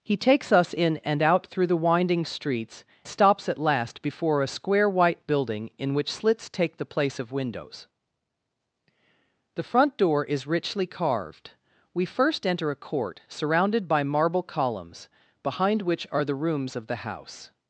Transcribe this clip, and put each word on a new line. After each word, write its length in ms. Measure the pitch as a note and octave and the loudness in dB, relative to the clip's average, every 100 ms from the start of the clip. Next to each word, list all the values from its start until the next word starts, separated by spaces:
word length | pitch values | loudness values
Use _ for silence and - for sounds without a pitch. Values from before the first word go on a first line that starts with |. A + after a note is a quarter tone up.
He 140 | - G#3 | -2 0
takes 340 | B3 C#4+ - | 4 4 6
us 220 | F#3+ F3 | 4 4
in 240 | - E3+ D#3 | 0 0 0
and 180 | - D3 | -2 2
out 260 | D#3 F3+ - | 4 2 0
through 200 | - F3+ | -2 0
the 140 | F3 | 2
winding 440 | E3 E3+ F3+ F3 | 2 2 2 0
streets 580 | D#3+ - D3+ A#2+ A2+ - _ _ - | -2 -6 -4 -4 -6 -14 _ _ -18
stops 420 | - G3+ G#3 - | 4 6 6 -2
at 100 | C#3 | 0
last 420 | D3+ C3+ A#2 - | 2 2 -2 -6
before 420 | D3 - D#3+ D3 | -8 -2 0 2
a 40 | C3+ | 0
square 420 | - - G3 G#3 | -4 0 2 2
white 360 | F3+ F3 E3 - | 4 2 0 -2
building 440 | D3 A#2+ G#2+ A2 - | 0 0 -6 -8 -6
in 160 | C3+ | -2
which 160 | C#3 C#3+ | -2 -2
slits 380 | - A3 A3+ - | -2 0 0 -4
take 280 | - E3+ _ | -4 -4 _
the 80 | |
place 340 | D3 - C#3+ - | -6 -2 -2 -4
of 120 | A2+ | -8
windows. 560 | C3+ C3 F2+ D2 - - _ _ _ _ _ _ _ _ _ _ _ _ _ _ _ _ | -6 -6 -8 -12 -18 -20 _ _ _ _ _ _ _ _ _ _ _ _ _ _ _ _
The 80 | - | -10
front 340 | - A#3+ C#4+ - | 0 2 2 2
door 280 | F3+ D3 | 2 2
is 220 | C3+ C#3 C3+ | 0 -4 -2
richly 400 | E3+ - G3+ F#3 | -4 -2 -6 -6
carved. 640 | - E3 A#2 D#2+ - - _ _ _ _ | -2 -2 -2 -4 -14 -20 _ _ _ _
We 120 | F3 | -4
first 420 | F3+ - C#4 - F#3+ | -4 0 0 0 -4
enter 240 | F3 D#3+ | -2 -4
a 40 | |
court 460 | C#3 - D3 G2+ - _ | -6 -6 -4 -4 -8 _
surrounded 640 | - D3+ E3 G3+ A3+ E3+ | -6 0 2 2 0 0
by 140 | D3+ | 0
marble 400 | C#3 D3 E3 F3+ | 2 0 2 0
columns, 680 | F3 D#3+ B2+ G#2 E2+ - - _ _ _ | 0 2 2 -2 -10 -16 -20 _ _ _
behind 380 | C#3 C3 F#3+ G#3+ | -6 0 2 2
which 260 | F3 E3+ - | 0 -2 -2
are 140 | D3+ | -2
the 100 | C#3+ | 0
rooms 400 | C#3 D#3+ D3+ B2+ | -2 -2 -2 -2
of 120 | B2+ A2 | -6 -6
the 100 | A#2+ | -6
house. 540 | A#2 F2 - - - _ | -6 -10 -14 -20 -20 _